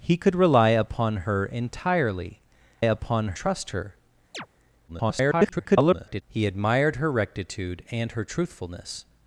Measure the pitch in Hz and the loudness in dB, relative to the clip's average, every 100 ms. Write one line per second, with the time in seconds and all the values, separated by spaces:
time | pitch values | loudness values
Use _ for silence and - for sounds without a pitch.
0 | - 175 202 180 185 127 110 113 107 - | 0 2 2 4 6 6 6 4 0 -2
1 | 110 104 98 98 98 120 120 - 180 180 | -2 -2 -2 -2 -2 -4 -6 -4 -2 0
2 | 120 92 87 - _ _ _ _ 113 107 | 0 -2 -8 -12 _ _ _ _ 0 0
3 | - 113 107 87 190 190 - 92 98 - | 0 -2 -2 -4 -4 -4 -6 -8 -8 -16
4 | _ _ _ - - _ _ _ _ 82 | _ _ _ -18 -18 _ _ _ _ -4
5 | 113 - 139 165 202 - - 104 151 185 | -2 0 0 2 0 -2 0 2 4 2
6 | - 101 _ 113 104 95 104 123 147 127 | -2 -10 _ -2 0 0 2 4 2 0
7 | 156 123 101 - 92 - 90 87 - 117 | 0 0 0 -4 -10 -8 -8 -8 -8 -6
8 | 117 117 101 - 175 - 87 87 - - | -4 -6 -6 -4 -4 -6 -12 -12 -12 -14
9 | - _ | -16 _